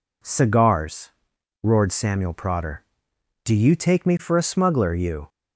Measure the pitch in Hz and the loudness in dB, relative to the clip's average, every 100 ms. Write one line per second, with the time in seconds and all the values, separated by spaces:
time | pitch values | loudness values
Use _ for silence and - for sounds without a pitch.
0 | _ _ - - 123 117 113 87 80 - | _ _ -10 0 2 4 4 2 -4 -12
1 | - _ _ _ _ _ 107 110 101 - | -20 _ _ _ _ _ 0 2 2 -2
2 | 107 98 90 82 98 87 80 76 _ _ | -4 -2 -4 -6 -4 -4 -6 -12 _ _
3 | _ _ _ _ - 107 120 170 175 180 | _ _ _ _ -2 2 4 2 2 0
4 | 180 175 - 170 170 - 185 143 90 85 | 0 -2 0 -2 0 0 0 0 0 0
5 | 87 78 73 _ _ | -4 -6 -12 _ _